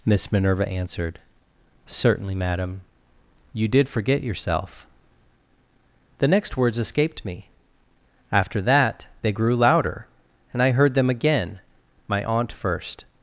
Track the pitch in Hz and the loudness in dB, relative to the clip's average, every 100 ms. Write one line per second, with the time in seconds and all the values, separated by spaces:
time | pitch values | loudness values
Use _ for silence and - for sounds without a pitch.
0 | - 107 - 101 95 92 95 92 90 - | 2 2 2 2 2 0 -2 -4 -4 -4
1 | 85 - _ _ _ _ _ _ - - | -6 -8 _ _ _ _ _ _ -6 2
2 | 123 107 98 95 90 87 90 92 - _ | 2 2 -2 -4 -2 -2 -4 -8 -16 _
3 | _ _ _ _ _ 110 110 127 135 120 | _ _ _ _ _ -4 2 2 2 -2
4 | 104 139 127 95 - 82 90 - - _ | -2 -2 -4 -6 -2 -2 -4 -16 -20 _
5 | _ _ _ _ _ _ _ _ _ _ | _ _ _ _ _ _ _ _ _ _
6 | _ _ 139 196 - - 120 113 113 - | _ _ 2 2 0 0 0 2 -2 0
7 | 156 - 104 92 - _ _ _ _ _ | -2 -4 -12 -12 -16 _ _ _ _ _
8 | _ _ _ 101 92 107 98 143 120 - | _ _ _ 0 0 -2 2 4 2 -2
9 | - - 110 104 113 120 120 160 82 - | -20 -4 -4 0 0 4 4 4 0 -6
10 | - _ _ _ _ 123 131 127 143 131 | -16 _ _ _ _ 0 2 4 4 4
11 | 127 120 151 143 87 95 _ _ _ _ | 0 2 0 0 -2 -8 _ _ _ _
12 | - 101 - 113 120 - 98 82 - - | -4 -4 0 -2 -4 -4 -4 -2 -6 -12
13 | - _ | -16 _